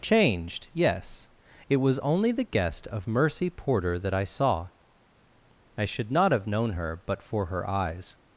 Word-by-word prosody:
"Changed! 110 - +3
Yes. - - 0 0.4
It 140 - +5
was 135 0 +3
only 170 - +3
the 260 +2 0
guest 90 - -1
of 105 -2 -7
Mercy 155 +9 +2
Porter 95 - -1
that 95 +1 -3
I 95 +1 +1
saw. 100 -5 +1 1.1
I 105 - 0
should 110 +3 -4
not 190 +5 +5
have 100 - +2
known 110 +1 0
her 85 -1 -5
but 100 - -3
for 105 -3 -3
her 90 0 -5
eyes. 95 -2 -3
105 Hz, 165 wpm, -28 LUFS, 90-135 Hz, 1.1 s, It